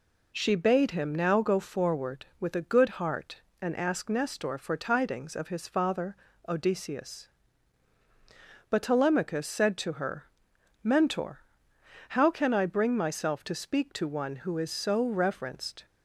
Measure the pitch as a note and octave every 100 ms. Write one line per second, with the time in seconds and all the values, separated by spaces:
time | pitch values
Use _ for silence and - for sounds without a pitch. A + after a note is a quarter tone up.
0 | _ _ _ - - G3 A3 B3+ C#4 F3
1 | D3 D#3 F3 G#3 A3 G3 - G3 F3 D#3
2 | C3 C3+ - _ F3 F3 D#3 A#3+ B3+ -
3 | E3+ C3+ - - _ _ F3+ - F3+ F3+
4 | - A3 C4+ - D3 C3+ - D#3+ - A#3+
5 | C4 A#2+ C#3 - D#3+ F3 - F#3 F#3 F#3
6 | F3+ - _ _ - E3 F#3 F#3 - C#3
7 | - - - _ _ _ _ _ _ _
8 | _ _ _ - - - _ G#3+ - B3
9 | D4 D4+ D#3 D3+ D3 - G#3+ F#3 F3 C#3
10 | C3+ D3+ _ _ _ _ _ _ G#3+ C#4+
11 | D#4 - - - _ _ _ _ _ -
12 | - B3 D4+ - C#4+ A3 F#3+ G3+ A3 A#3+
13 | D#3+ - D#3+ D3 - E3+ - C#4 C#4 -
14 | D#3 D3 C#3 C3+ F3+ E3 D#3+ - G#3 G#3
15 | B3 G3 F3+ - B2+ - - - _ _